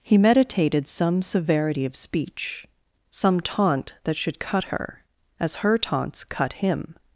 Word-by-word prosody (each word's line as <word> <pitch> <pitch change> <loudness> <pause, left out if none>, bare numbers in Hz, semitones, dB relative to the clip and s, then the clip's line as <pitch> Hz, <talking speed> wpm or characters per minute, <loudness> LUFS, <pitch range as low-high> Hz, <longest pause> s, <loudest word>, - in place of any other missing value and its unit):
He 210 - +5
meditated 200 - +4
some 175 +3 +1
severity 155 -7 +1
of 130 0 -6
speech, - - -3 0.4
some 190 -2 +2
taunt 175 -5 0
that 160 -1 -2
should 160 -2 -3
cut 195 -1 -1
her, - - -7 0.4
as 165 -2 -1
her 215 +2 +3
taunts - - -2
cut - - -3
him. 175 -4 -3
170 Hz, 145 wpm, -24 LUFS, 155-200 Hz, 0.4 s, He